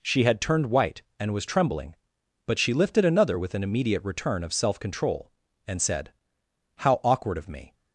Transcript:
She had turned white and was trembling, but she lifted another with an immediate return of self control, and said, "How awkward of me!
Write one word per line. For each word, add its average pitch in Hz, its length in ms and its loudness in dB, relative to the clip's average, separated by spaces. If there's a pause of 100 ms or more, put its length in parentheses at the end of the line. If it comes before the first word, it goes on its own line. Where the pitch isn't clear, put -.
She - 220 2
had 117 180 4
turned 160 260 0
white 113 340 0 (180)
and 104 140 -2
was 101 120 -4
trembling, 80 520 -2 (500)
but 117 140 -2
she - 140 0
lifted 190 320 2
another 165 340 4
with 90 160 -4
an 98 80 -2
immediate 104 400 0
return 98 400 -4
of 82 100 -6
self - 260 0
control, 101 520 -4 (360)
and 92 140 -4
said, 80 320 -4 (640)
"How 131 260 2
awkward 117 340 2
of 78 100 -8
me! 67 260 -14 (200)